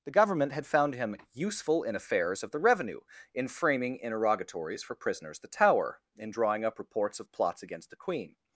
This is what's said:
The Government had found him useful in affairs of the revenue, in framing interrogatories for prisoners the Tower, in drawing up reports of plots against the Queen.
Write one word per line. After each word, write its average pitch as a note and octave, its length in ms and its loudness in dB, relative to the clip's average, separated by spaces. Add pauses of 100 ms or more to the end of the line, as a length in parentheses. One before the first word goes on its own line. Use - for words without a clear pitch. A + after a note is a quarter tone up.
The E3 80 -8
Government F3+ 400 4
had C#3+ 140 -6
found D3 300 4
him A2+ 200 -4 (160)
useful E3 520 0
in G#2+ 120 -2
affairs F#2 460 0
of A2 100 -8
the D3+ 80 -4
revenue, E3+ 420 2 (320)
in C3 140 -4
framing C3 500 0
interrogatories G#2+ 840 -2
for - 140 -10
prisoners D#2+ 440 -6
the - 80 -18
Tower, C#3 540 2 (160)
in A2 140 -10
drawing A2 340 0
up A2 140 -2
reports G#2 400 -4
of G#2 120 -14
plots F2 300 -2
against F2 300 -12
the - 40 -20
Queen. A#2 400 -8 (200)